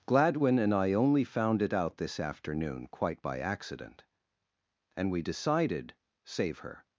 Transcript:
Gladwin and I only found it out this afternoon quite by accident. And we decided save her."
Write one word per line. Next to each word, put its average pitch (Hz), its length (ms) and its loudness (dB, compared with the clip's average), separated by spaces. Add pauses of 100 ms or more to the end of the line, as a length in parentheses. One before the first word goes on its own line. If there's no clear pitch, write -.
Gladwin 139 540 4
and 104 140 4
I 95 200 4
only 135 300 4
found 110 380 0
it 101 120 0
out 87 240 -2
this - 220 -6
afternoon 76 720 -6
quite 82 300 -4
by 65 180 -6
accident. 71 640 -8 (920)
And 95 160 -2
we 90 100 0
decided 90 720 -2 (300)
save 87 360 -4
her." - 240 -14 (140)